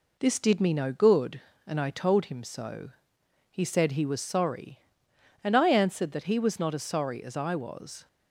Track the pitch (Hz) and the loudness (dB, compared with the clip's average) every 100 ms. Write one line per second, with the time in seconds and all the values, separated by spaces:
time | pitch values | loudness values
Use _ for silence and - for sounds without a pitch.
0 | _ _ 254 - 220 196 185 151 135 127 | _ _ 0 2 0 2 2 2 -2 4
1 | 214 175 123 135 _ _ - 151 139 - | 6 6 2 -10 _ _ -6 -4 -4 -2
2 | 185 202 180 127 113 - 110 107 113 _ | 2 2 0 -10 -10 -10 -10 -10 -14 _
3 | _ _ _ _ _ - 175 180 160 139 | _ _ _ _ _ -4 0 2 2 0
4 | 143 139 - 190 175 117 - 131 _ _ | -2 -4 -2 0 0 -4 -12 -20 _ _
5 | _ _ _ _ 208 233 349 240 196 - | _ _ _ _ 2 4 6 4 4 0
6 | 165 151 170 226 226 - 160 147 - 165 | -4 -4 -2 0 0 0 -4 -4 -4 -4
7 | 139 120 127 143 151 175 117 - - - | -4 -6 -8 -6 -4 -4 -6 -12 -14 -18
8 | _ _ _ | _ _ _